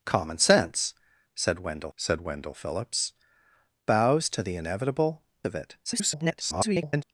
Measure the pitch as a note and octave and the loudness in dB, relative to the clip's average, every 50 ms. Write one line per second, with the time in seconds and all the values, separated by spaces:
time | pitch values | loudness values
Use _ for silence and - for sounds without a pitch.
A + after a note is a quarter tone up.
0 | _ - - G2+ E2 D#2 E2 E2 - - G3 G3 F#2 - - - - - - _ | _ 0 0 0 0 -2 -2 0 6 8 8 6 6 0 -4 -4 -4 -4 -6 _
1 | _ _ _ _ _ _ _ - - - E2+ F2 F#2 E2+ D#2 D#2 - D2+ - - | _ _ _ _ _ _ _ -2 0 0 0 0 -4 -6 -6 -6 -8 -12 -10 -6
2 | - - E2+ D#2+ F2 E2+ D2 D2 C#2+ D2+ C#2 - - D2+ D#2 F#2 A#2 _ - - | 0 0 0 0 0 -8 -8 -6 -8 -12 -12 -8 -8 -6 -4 -6 -6 _ -4 -4
3 | - - _ _ _ _ _ _ _ _ _ _ _ _ _ _ _ - A2+ G#2+ | -4 -4 _ _ _ _ _ _ _ _ _ _ _ _ _ _ _ 4 4 6
4 | A2+ B2 C#3+ D#3+ D#3 - - - G2 G2 F2+ F2 D#2+ E2 F#2 G2+ C3 C3+ C3+ D#3+ | 6 6 4 4 2 -2 -4 -4 -4 -4 -4 -4 -4 -4 -4 -2 -2 -2 0 2
5 | D#3 D#3 D#3+ - _ _ _ _ - F2+ E2+ D#2+ - _ - _ _ - - - | 0 0 0 -6 _ _ _ _ -8 -6 -6 -6 -8 _ -18 _ _ -6 -6 -2
6 | G3+ - - C#3+ D#3+ E3 - - - - - - G3 G#3+ G3 E3+ D#3+ D3 D3 D3 | -2 -2 -2 0 -2 -2 -2 -2 -8 -6 -2 -2 0 0 0 0 0 -2 -4 -4
7 | C#3+ _ | -2 _